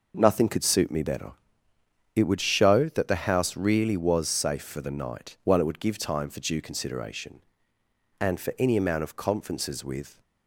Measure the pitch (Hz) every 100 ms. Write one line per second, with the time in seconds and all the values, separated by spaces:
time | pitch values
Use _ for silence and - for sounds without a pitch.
0 | _ - 110 - 113 90 - 98 - 80
1 | 73 67 52 - _ _ _ _ _ _
2 | _ - 92 95 - - 98 107 156 -
3 | - 95 - 92 87 - 98 107 110 95
4 | 85 82 78 - 78 71 - 76 69 71
5 | 64 58 - - - 90 80 - 107 107
6 | - 73 73 - - 80 - 71 67 64
7 | 53 - - - _ _ _ _ _ _
8 | _ _ 101 87 - - 127 110 92 80
9 | 78 - - 107 - 76 - 65 67 67
10 | 71 - _ _